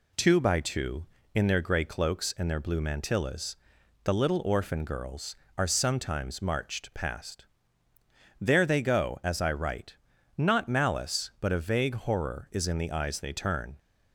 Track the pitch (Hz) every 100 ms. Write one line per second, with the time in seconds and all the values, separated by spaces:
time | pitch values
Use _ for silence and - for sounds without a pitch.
0 | _ - 175 175 123 85 - 80 65 71
1 | 85 _ _ 107 101 92 85 85 82 -
2 | 80 73 - - 85 78 73 82 76 73
3 | - 110 69 73 - - _ _ _ _
4 | - 98 143 185 - 101 196 80 78 64
5 | 64 69 - - _ - 92 - 127 131
6 | - 76 65 - 92 73 - - - -
7 | 78 57 - - _ _ _ _ _ _
8 | _ _ - _ 101 160 170 147 127 120
9 | 65 64 87 85 85 73 78 62 - -
10 | _ _ _ - 165 226 - 127 139 69
11 | 64 - - _ 101 87 82 113 135 120
12 | - 101 73 64 - 101 90 85 85 80
13 | 73 - 69 - 98 78 58 69 _ _
14 | _